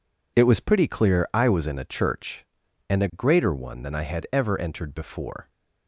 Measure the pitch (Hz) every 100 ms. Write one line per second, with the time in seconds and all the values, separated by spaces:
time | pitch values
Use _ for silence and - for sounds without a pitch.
0 | _ _ _ - 120 113 - 214 156 -
1 | 104 90 - 110 123 90 76 69 67 -
2 | 85 - - - _ _ _ _ _ 98
3 | 98 85 123 175 117 71 64 60 69 76
4 | 76 82 - 139 110 98 90 - 78 69
5 | - - 64 - - _ _ _